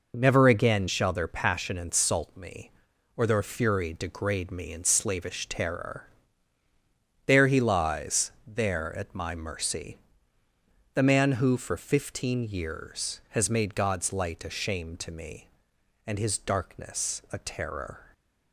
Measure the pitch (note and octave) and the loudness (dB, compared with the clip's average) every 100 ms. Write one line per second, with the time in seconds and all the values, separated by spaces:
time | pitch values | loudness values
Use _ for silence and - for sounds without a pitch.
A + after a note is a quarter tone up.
0 | _ A#2+ C3 C3 C3 A2+ A#2+ G#2 F2+ - | _ 2 6 8 8 8 4 4 0 0
1 | G2 F2+ E2 - G#2+ F#2 - F2+ F2 - | 0 0 -4 0 0 0 -4 -6 -2 0
2 | - F2+ D2 F#2 F2 - - _ _ _ | 2 0 -4 -12 -14 -14 -18 _ _ _
3 | _ - A2+ G#2+ - - A#2 G2 E2 D#2+ | _ -2 2 2 0 0 2 2 -2 -6
4 | F#2 - G2+ G2 F2+ F2+ D#2+ E2 F2+ - | -8 -4 -2 -2 -4 -8 -10 -4 0 0
5 | G#2+ F#2 F2+ - - - F2 F2 - - | 0 -4 -6 -10 -8 -4 -4 -4 -10 -12
6 | - _ _ _ _ _ _ _ _ _ | -16 _ _ _ _ _ _ _ _ _
7 | _ _ - C3+ C3+ C3+ A#2 F#2 D#2+ D2+ | _ _ 6 6 8 4 4 2 2 -2
8 | C#2 - - - - G#2+ G#2+ F2 D#2+ F#2 | -2 -2 -2 -8 -10 -2 0 0 -4 -8
9 | G2+ F#2+ E2+ E2+ D#2+ - - D#2+ - - | -8 -8 -8 -6 -10 -6 -6 -6 -10 -16
10 | _ _ _ _ _ _ _ _ _ - | _ _ _ _ _ _ _ _ _ 2
11 | C3+ C3+ C#3 A#2+ C3 B2 - E2+ - C#3+ | 6 6 4 4 2 2 -2 -6 0 0
12 | - - B2+ B2 A2+ F#2+ D#2+ D#2+ - - | 0 -6 -2 -2 -2 -4 -6 -8 -12 -8
13 | - - _ A#2 A2 A2+ G#2 - G2 F#2 | -8 -8 _ -2 0 0 0 0 0 0
14 | - F#2+ F2 E2 - - - F#2 E2 E2+ | -2 -2 -2 -4 -10 -6 -4 -4 -6 -10
15 | - D#2+ D#2+ - - _ _ _ _ _ | -10 -10 -12 -14 -18 _ _ _ _ _
16 | - G#2 A2 F#2 - G2 - - - - | -6 -2 -2 -2 0 -2 -2 -14 -12 -6
17 | - - - - - - D#2+ D2+ B1+ - | -6 -6 -10 -10 -8 -6 -6 -6 -10 -12
18 | - _ _ _ _ | -20 _ _ _ _